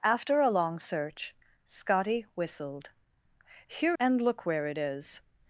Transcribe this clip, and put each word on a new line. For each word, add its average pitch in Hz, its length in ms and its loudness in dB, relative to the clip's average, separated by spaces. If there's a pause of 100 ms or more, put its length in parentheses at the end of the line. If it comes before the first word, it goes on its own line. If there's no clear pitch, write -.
After 240 360 2
a 277 100 4
long 170 300 0
search, - 560 -4 (280)
Scotty 214 720 0
whistled. 143 560 -4 (800)
"Here. 339 300 0
And 254 220 4
look 240 240 0
where 156 220 0
it 147 100 -4
is!" 143 420 -2 (300)